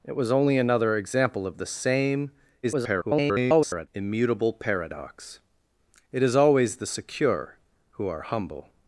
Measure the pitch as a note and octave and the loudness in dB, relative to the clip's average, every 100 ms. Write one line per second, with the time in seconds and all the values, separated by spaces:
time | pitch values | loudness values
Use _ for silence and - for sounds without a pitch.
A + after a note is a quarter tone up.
0 | - D3 A2+ C3 C#3+ C3+ B2 A#2+ A2 G#2+ | -8 -4 0 2 4 2 2 2 2 -2
1 | F#2+ B2+ B2+ G#2 F#2+ E2+ F#2 - C3 C3 | -2 0 0 -2 -8 -8 -10 -4 -2 0
2 | C#3 C#3 C#3+ _ _ _ B2 C3+ A#2 F#2+ | 0 -2 -6 _ _ _ -4 -2 -2 -2
3 | G#2+ D3 C#3+ A#2+ B2+ D#3+ D3 E2+ D#2 G2+ | 0 0 2 2 4 4 2 -4 -8 -8
4 | G2+ A2 A#2+ A2 A2 - A2+ F#2+ D#2+ C#2+ | -4 0 0 2 0 0 -2 -2 -4 -10
5 | C2+ - - - _ _ _ _ _ _ | -12 -16 -20 -20 _ _ _ _ _ _
6 | _ C3 B2+ B2+ D3 C3+ A#2 - G2+ - | _ 0 4 6 6 6 4 -2 -8 -8
7 | - - C#3+ F2 - - _ _ _ - | -10 -2 0 0 -6 -18 _ _ _ -6
8 | G2 D#2 - A2+ F2 C#2+ - _ | -6 -6 -6 -6 -6 -10 -16 _